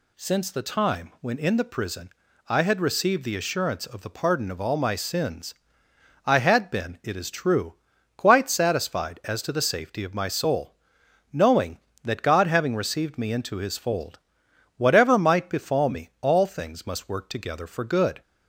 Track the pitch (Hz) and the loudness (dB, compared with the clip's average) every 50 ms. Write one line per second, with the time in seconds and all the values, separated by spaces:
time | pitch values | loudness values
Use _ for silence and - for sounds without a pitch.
0 | _ _ _ _ - - 180 196 185 - - 135 - - - 214 214 185 120 85 | _ _ _ _ -4 -2 -2 -2 -2 -4 -6 -6 -8 -4 -2 0 0 0 0 -2
1 | 85 - _ _ - 123 117 143 151 165 220 233 240 233 - - 104 87 - 87 | -6 -16 _ _ -8 -6 -6 -2 0 0 0 0 -2 -2 -4 -4 -4 -4 -6 -10
2 | 85 - _ _ _ _ _ _ _ - 117 135 165 190 214 185 180 147 - - | -14 -18 _ _ _ _ _ _ _ 0 0 2 2 2 0 2 0 0 0 0
3 | - 185 196 165 131 120 104 95 - - - 185 185 165 104 - - - - 90 | 0 0 0 0 -2 -4 -4 -4 -4 -4 -4 -2 -2 -2 -4 -6 -8 -12 -12 -12
4 | - - _ - - 170 180 156 110 92 92 87 98 113 143 156 135 113 104 95 | -14 -14 _ -2 0 0 2 2 0 -6 -4 -4 -2 -2 0 0 0 0 -2 -2
5 | - - - 175 160 104 82 82 - - - _ _ _ _ _ _ _ _ _ | -4 -4 -2 -2 -2 -4 -6 -8 -14 -16 -16 _ _ _ _ _ _ _ _ _
6 | _ _ _ _ _ 131 139 135 120 165 214 247 202 180 - 101 85 87 87 - | _ _ _ _ _ 4 4 4 6 4 4 4 2 -2 -4 -4 -4 -6 -12 -10
7 | - 113 98 92 87 - - - - 180 180 131 85 80 - _ _ _ _ _ | -8 -8 -8 -6 -8 -10 -10 -4 0 2 2 2 0 -4 -12 _ _ _ _ _
8 | _ _ _ - - 196 233 269 262 - - - 170 170 165 139 - - - 92 | _ _ _ 2 6 6 6 6 4 0 0 0 2 2 2 0 -2 -4 -4 -6
9 | 80 78 90 - - - 107 110 - - 143 156 147 - - 85 80 - - 110 | -6 -6 -8 -10 -8 -6 -6 -4 -4 -6 -4 -4 -4 -4 -4 -6 -8 -10 -8 -8
10 | 101 92 95 101 98 95 - - - 160 139 85 71 - _ _ _ _ _ _ | -8 -6 -4 -4 -4 -4 -4 -2 0 0 0 0 -4 -10 _ _ _ _ _ _
11 | _ _ _ _ _ _ - 143 185 247 262 190 95 82 82 _ _ _ _ _ | _ _ _ _ _ _ 2 4 6 6 6 4 2 0 -8 _ _ _ _ _
12 | - 117 110 - - 147 151 175 196 165 165 170 156 139 117 107 101 - - 156 | -4 -4 -4 0 4 4 4 6 4 4 2 2 2 2 -2 -2 -2 -2 -2 -2
13 | 156 151 139 - 117 107 113 123 120 - 107 92 98 101 - - - 123 110 90 | -4 -4 -4 -6 -4 -2 -2 -4 -4 -6 -6 -6 -4 -6 -6 -4 -4 -2 -2 -2
14 | 76 - - _ _ _ _ _ _ _ _ _ _ _ _ - 120 127 151 208 | -4 -8 -14 _ _ _ _ _ _ _ _ _ _ _ _ 2 2 6 6 6
15 | 247 247 254 214 170 156 170 180 175 - - 151 - - 139 139 147 127 92 80 | 6 6 4 4 6 4 4 2 0 -2 -6 -6 -4 -2 0 0 0 0 -2 -4
16 | 80 _ _ _ - 135 160 180 196 185 - - 85 80 80 80 - 104 90 - | -10 _ _ _ 0 2 4 4 2 0 -2 -10 -10 -10 -10 -12 -10 -8 -8 -8
17 | - - 98 95 - _ - 120 - 90 80 80 85 82 - - 120 117 175 180 | -6 -6 -8 -8 -8 _ -12 -8 -8 -8 -8 -8 -10 -10 -8 -8 -4 0 2 2
18 | 185 113 - - _ _ _ _ _ | 2 2 0 -6 _ _ _ _ _